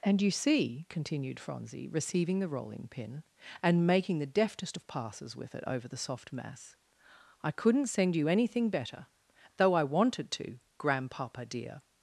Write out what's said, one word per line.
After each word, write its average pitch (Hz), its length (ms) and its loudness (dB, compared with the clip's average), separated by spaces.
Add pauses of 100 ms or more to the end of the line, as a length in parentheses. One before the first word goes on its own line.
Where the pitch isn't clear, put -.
"And 196 180 6
you 202 100 4
see," 165 580 0
continued 139 500 -4
Phronsie, 123 480 -10
receiving 175 520 0
the 190 80 -2
rolling 120 420 -8
pin, 127 340 -10 (380)
and 175 240 6
making 180 340 4
the 147 60 -2
deftest 196 520 0
of - 120 -12
passes 117 480 -8
with 123 180 -10
it - 140 -8
over 123 200 -4
the 127 100 -10
soft - 340 -8
mass, 123 440 -12 (680)
"I 151 80 0
couldn't 247 360 2
send 185 280 2
you 151 120 4
anything 226 420 2
better, 160 380 -6 (500)
though 190 160 6
I 165 100 4
wanted 165 480 2
to, - 280 -8 (180)
Grandpapa 131 680 -2
dear." 117 360 -8 (220)